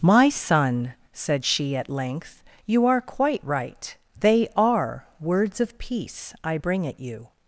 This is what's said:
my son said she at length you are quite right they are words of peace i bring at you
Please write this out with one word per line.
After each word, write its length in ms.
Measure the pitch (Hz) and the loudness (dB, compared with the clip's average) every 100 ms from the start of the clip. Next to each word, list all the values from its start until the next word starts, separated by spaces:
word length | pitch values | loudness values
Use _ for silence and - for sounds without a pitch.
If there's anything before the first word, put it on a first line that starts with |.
my 260 | 165 220 277 | 8 8 6
son 640 | - - 156 135 120 123 - _ | 2 0 2 2 0 -4 -10 _
said 300 | - - 143 | -12 -4 -2
she 300 | - - 143 | 0 -2 -2
at 140 | 135 117 | -4 -4
length 500 | 139 127 143 - - - _ | -4 -4 -6 -12 -20 -20 _
you 200 | - 233 | -2 2
are 160 | 247 254 | 4 2
quite 400 | - - 277 294 | -2 -2 -2 -2
right 520 | 139 143 123 - - - _ - | -2 -4 -4 -10 -16 -18 _ 0
they 300 | 208 226 226 | 4 4 2
are 500 | - 226 226 123 120 - _ | 2 2 2 -2 -6 -16 _
words 400 | 156 185 214 - | -2 0 -2 -2
of 180 | 233 - | -6 -6
peace 560 | - 240 107 - - - | -8 -6 -6 -12 -18 -10
i 140 | 160 | -6
bring 320 | 160 175 190 156 | -4 -2 -2 -4
at 120 | - | -8
you 300 | 127 110 117 _ | -12 -12 -16 _